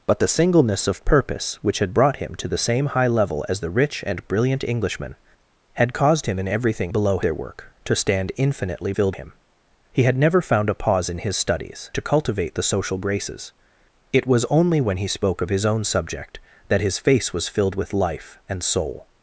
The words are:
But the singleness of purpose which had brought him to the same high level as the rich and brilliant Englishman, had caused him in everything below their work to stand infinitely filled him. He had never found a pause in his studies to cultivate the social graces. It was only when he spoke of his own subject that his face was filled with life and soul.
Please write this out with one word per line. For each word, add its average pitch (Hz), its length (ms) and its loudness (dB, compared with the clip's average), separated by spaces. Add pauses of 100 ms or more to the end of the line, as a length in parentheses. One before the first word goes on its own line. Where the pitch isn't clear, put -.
But - 140 2
the 98 80 4
singleness 156 600 4
of - 180 -4
purpose - 560 2
which - 180 0
had 95 140 0
brought 131 240 4
him 87 180 -8
to - 120 -8
the 90 100 -2
same 123 300 0
high 127 200 0
level 98 400 0
as 95 120 -2
the - 100 -6
rich 123 380 0
and 92 200 -6
brilliant 127 360 0
Englishman, 95 520 -4 (580)
had 123 200 0
caused 151 320 2
him 98 120 -2
in 95 100 -4
everything 107 460 -2
below 98 340 2
their 82 120 0
work - 380 -12 (120)
to 120 120 0
stand 95 400 -2
infinitely 98 560 -2
filled 98 260 0
him. - 240 -14 (580)
He 123 120 2
had 127 120 2
never 165 240 4
found 107 300 2
a 95 40 -2
pause 92 340 0
in 87 100 -6
his 98 180 -4
studies - 580 -4
to - 80 -2
cultivate 107 540 0
the - 80 0
social 95 340 -2
graces. 98 540 -6 (600)
It 131 140 2
was 123 200 4
only 165 340 4
when 101 180 2
he 98 100 -4
spoke 95 340 -2
of 87 80 -2
his 98 160 0
own 107 180 2
subject 82 560 -4 (300)
that 98 120 2
his 95 160 -2
face - 360 2
was 85 160 -4
filled 98 260 0
with 95 180 -2
life 90 540 -4
and 95 160 -6
soul. 73 440 -4 (140)